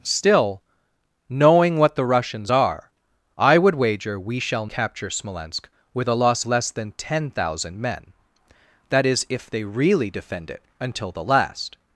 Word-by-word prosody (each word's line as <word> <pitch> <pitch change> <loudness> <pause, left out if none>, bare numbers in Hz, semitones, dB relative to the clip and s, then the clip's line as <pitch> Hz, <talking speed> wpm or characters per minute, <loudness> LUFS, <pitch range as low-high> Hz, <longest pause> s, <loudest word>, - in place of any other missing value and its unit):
Still, 120 - +3 0.7
knowing 160 +5 +6
what 150 0 +4
the 135 -3 -1
Russians 120 -4 -1
are, - - +1 0.5
I 160 +3 +7
would 195 +1 +5
wager 105 -5 -2
we 115 +7 -6
shall 110 -2 -3
capture - - -5
Smolensk 85 -5 -7 0.3
with 125 -1 -3
a 120 - +2
loss 120 0 +2
less 120 0 0
than 110 -2 -9
ten 155 +2 -4
thousand 85 -1 -5
men, 115 -5 -7 0.8
that 135 0 +3
is 130 -1 +2
if 130 -1 -7
they 110 -1 -5
really 130 - +1
defend 90 -5 -10
it - - -13 0.2
until 115 -7 -7
the - - -10
last." - - 0
120 Hz, 155 wpm, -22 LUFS, 105-135 Hz, 0.8 s, I